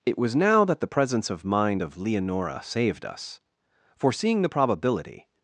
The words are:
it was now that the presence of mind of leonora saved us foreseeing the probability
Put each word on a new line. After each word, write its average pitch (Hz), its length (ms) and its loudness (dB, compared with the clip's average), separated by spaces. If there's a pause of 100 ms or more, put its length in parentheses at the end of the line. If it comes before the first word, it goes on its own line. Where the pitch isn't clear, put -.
it - 140 0
was 120 180 0
now 208 300 4
that 175 140 0
the - 80 -2
presence 127 440 0
of 90 140 -6
mind 101 400 2
of 78 160 -6
leonora 92 640 -2
saved 117 400 -2
us - 380 -14 (540)
foreseeing 208 480 0
the 170 60 0
probability 120 800 -2 (160)